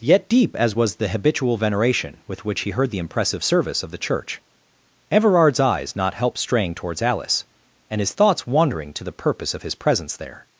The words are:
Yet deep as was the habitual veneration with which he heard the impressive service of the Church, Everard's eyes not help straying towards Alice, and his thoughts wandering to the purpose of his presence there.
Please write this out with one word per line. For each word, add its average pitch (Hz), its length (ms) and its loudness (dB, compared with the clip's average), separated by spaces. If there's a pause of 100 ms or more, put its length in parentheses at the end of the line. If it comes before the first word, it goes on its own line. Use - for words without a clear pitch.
Yet 160 240 4
deep 226 300 4
as 113 180 2
was 113 220 2
the 101 140 -2
habitual 120 480 0
veneration 107 680 0
with - 200 -10
which 104 160 -2
he 101 100 -4
heard 120 200 0
the 101 80 -4
impressive 95 460 -2
service 123 400 0
of 82 100 -12
the 85 60 -12
Church, - 440 -6 (680)
Everard's 180 480 4
eyes 95 380 0
not 95 160 0
help 123 240 -2
straying 98 380 -2
towards 85 260 -8
Alice, 113 460 -2 (420)
and 104 140 -2
his 98 100 -2
thoughts 202 340 2
wandering 117 460 0
to - 120 -12
the 90 60 -6
purpose - 440 -4
of - 80 -8
his 80 120 -8
presence 95 400 -2
there. - 340 -14 (120)